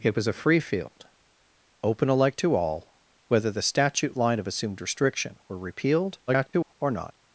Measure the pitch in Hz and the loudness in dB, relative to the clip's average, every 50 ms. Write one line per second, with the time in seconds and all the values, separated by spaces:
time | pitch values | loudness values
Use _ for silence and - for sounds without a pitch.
0 | - 113 101 117 101 113 101 - - 151 165 165 - - - 92 76 - _ _ | 2 2 0 2 0 -2 -2 0 2 2 2 2 2 -2 -4 -4 -4 -8 _ _
1 | - - _ _ _ _ _ _ _ _ _ _ _ _ _ _ - 107 113 - | -20 -20 _ _ _ _ _ _ _ _ _ _ _ _ _ _ -2 -2 0 2
2 | - 131 135 131 135 139 - - - 175 143 90 87 78 78 82 - _ _ _ | 2 2 4 4 4 2 2 0 0 0 2 2 0 0 -2 -6 -8 _ _ _
3 | _ _ _ _ _ _ 120 110 104 110 101 104 95 - - 135 139 139 - - | _ _ _ _ _ _ 2 4 4 2 -2 -2 -4 0 2 2 2 2 2 -2
4 | - 135 - 131 117 117 117 107 92 98 - - - 107 95 - 90 - - - | -4 -2 0 0 2 2 2 0 -2 -6 -6 -6 -6 -6 -6 -6 -8 -8 -2 0
5 | 139 135 - - - - - - _ _ 98 90 92 90 - - - 135 151 165 | 0 0 0 -2 -8 -8 -10 -16 _ _ -10 -8 -8 -10 -8 -4 0 2 2 2
6 | 185 196 185 - _ - 131 135 131 - - 175 165 _ _ _ 143 143 120 92 | 0 -2 -8 -10 _ 0 0 0 0 0 -2 -4 -4 _ _ _ -2 -2 -2 -4
7 | 82 82 _ _ _ _ | -6 -10 _ _ _ _